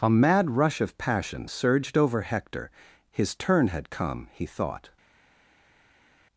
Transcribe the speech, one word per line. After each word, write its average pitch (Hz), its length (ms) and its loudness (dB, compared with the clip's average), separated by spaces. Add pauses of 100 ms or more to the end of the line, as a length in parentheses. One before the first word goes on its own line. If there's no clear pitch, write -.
A 113 60 2
mad 143 480 4
rush 147 240 0
of 101 160 -4
passion 87 500 -4
surged 131 520 0
over 123 240 2
Hector; 64 500 -6 (400)
his - 240 -2
turn 170 320 2
had 82 220 -6
come, 62 420 -6
he - 140 -6
thought. - 460 -8 (1500)